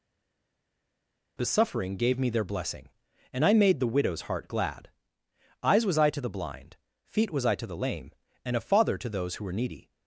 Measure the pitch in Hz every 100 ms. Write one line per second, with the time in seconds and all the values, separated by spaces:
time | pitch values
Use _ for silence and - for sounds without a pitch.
0 | _ _ _ _ _ _ _ _ _ _
1 | _ _ _ - 123 - - 120 95 98
2 | 120 127 127 110 95 101 82 71 67 _
3 | _ _ _ 127 160 214 202 147 120 123
4 | 113 85 - 90 - 113 85 69 - _
5 | _ _ _ _ _ _ 123 202 226 156
6 | 151 143 120 98 78 69 67 - _ _
7 | _ - 226 147 120 101 107 87 127 85
8 | 65 _ _ _ 123 120 - 202 170 95
9 | 117 104 90 - 98 95 120 78 _ _